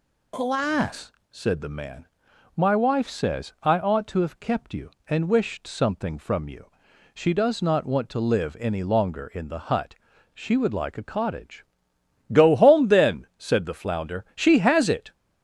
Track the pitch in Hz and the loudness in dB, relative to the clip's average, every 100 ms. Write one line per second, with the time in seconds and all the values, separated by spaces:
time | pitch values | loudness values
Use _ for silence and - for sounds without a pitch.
0 | _ _ _ - 247 269 294 302 135 - | _ _ _ -6 -2 -2 -2 -2 -2 -6
1 | - _ _ - 110 82 76 73 71 65 | -20 _ _ -6 -4 -2 -6 -10 -12 -14
2 | - _ _ _ _ - 190 208 247 277 | -20 _ _ _ _ -2 0 2 0 0
3 | 247 - 110 69 - _ 151 175 196 220 | -4 -4 -4 -4 -10 _ 0 0 0 -2
4 | 220 185 175 - - 233 _ 101 - _ | -2 -2 -2 -6 -6 -6 _ -12 -12 _
5 | - 156 165 226 214 - - - 117 95 | -4 -2 2 0 0 -10 -16 -2 -2 -2
6 | 90 78 - 95 73 62 - _ _ _ | -6 -8 -4 -4 -4 -14 -20 _ _ _
7 | _ - 170 175 226 226 170 156 131 135 | _ -4 -2 0 0 0 0 0 0 -4
8 | 120 120 117 113 78 - 117 101 92 113 | -2 -2 0 0 0 -4 -4 -2 0 2
9 | 95 76 69 90 78 80 - 107 - - | 0 -4 -10 -10 -10 -10 -4 -4 -4 -18
10 | _ _ _ - - 247 226 98 73 - | _ _ _ -20 -2 0 0 -2 -6 -8
11 | - 208 226 71 - - _ _ _ _ | -8 -4 -4 -6 -14 -20 _ _ _ _
12 | _ _ _ 117 160 143 262 320 233 196 | _ _ _ 6 6 8 8 8 6 4
13 | 135 76 - _ - 110 82 87 98 82 | 4 0 -12 _ -2 -2 0 -8 -6 -4
14 | 80 90 - - 311 294 190 320 214 101 | -6 -10 -12 -2 2 4 4 2 2 -2
15 | - _ _ _ | -4 _ _ _